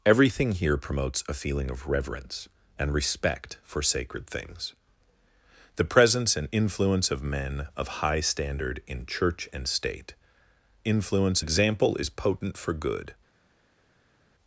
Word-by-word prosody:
Everything 120 +1 +6
here 75 -6 +1
promotes 70 -3 -1
a - - -3
feeling 70 -2 -4
of 65 0 -9
reverence - - -5 0.3
and 70 +1 -1
respect 75 -1 -1
for 75 - -6
sacred 70 - 0
things. 90 +2 -8 1.0
The - - +1
presence 120 -2 +7
and 75 0 -4
influence 95 -4 +2
of 65 - -3
men 70 0 -5
of - - -6
high 75 +1 +1
standard 70 -4 -2
in 60 -2 -9
Church 90 +6 -2
and 65 - -7
state, 70 - -2 0.7
influence 95 -5 +2
example 100 +7 +3
is - - -2
potent - - -3
for 85 - -3
good... 75 - -6
80 Hz, 130 wpm, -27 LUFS, 70-100 Hz, 1.0 s, presence